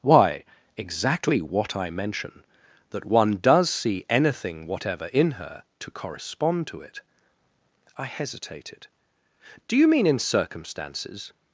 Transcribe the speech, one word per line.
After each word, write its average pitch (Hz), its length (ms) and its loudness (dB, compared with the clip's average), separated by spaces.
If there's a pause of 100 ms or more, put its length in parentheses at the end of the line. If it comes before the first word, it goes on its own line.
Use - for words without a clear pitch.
"Why, 110 420 6 (340)
exactly 113 640 -2
what 92 340 -4
I 92 140 -4
mention 98 540 -8 (460)
that 101 160 -8
one 107 320 4
does 147 320 6
see 98 400 -4
anything 113 580 0
whatever 92 400 -6
in 147 240 2
her 80 320 -12 (160)
to - 120 -12
correspond 151 760 -6
to 69 140 -12
it." - 180 -18 (960)
I 135 80 -8
hesitated. - 800 -12 (800)
"Do 226 80 -2
you 311 120 6
mean 294 180 4
in 139 140 4
circumstances?" 82 1120 -6 (220)